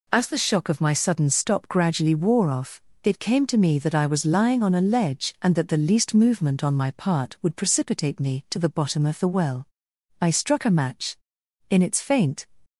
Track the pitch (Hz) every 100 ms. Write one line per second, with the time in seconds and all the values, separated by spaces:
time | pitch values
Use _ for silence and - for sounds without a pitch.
0 | _ 220 247 294 - 196 - 156 151 147
1 | - 160 143 - - 202 - 185 170 160
2 | 156 156 185 240 170 131 135 - - -
3 | 208 190 202 262 277 226 180 147 156 156
4 | 147 147 156 180 233 254 202 180 190 247
5 | 170 135 - - 185 165 165 156 151 226
6 | - 214 233 233 147 135 147 139 135 -
7 | 196 156 123 - 175 - 196 - - 220
8 | 147 139 139 131 _ - 165 165 143 156
9 | 147 151 185 190 156 127 - _ _ _
10 | _ _ 175 160 - 294 247 165 131 -
11 | - - _ _ _ _ _ 190 180 -
12 | - 277 151 147 - - -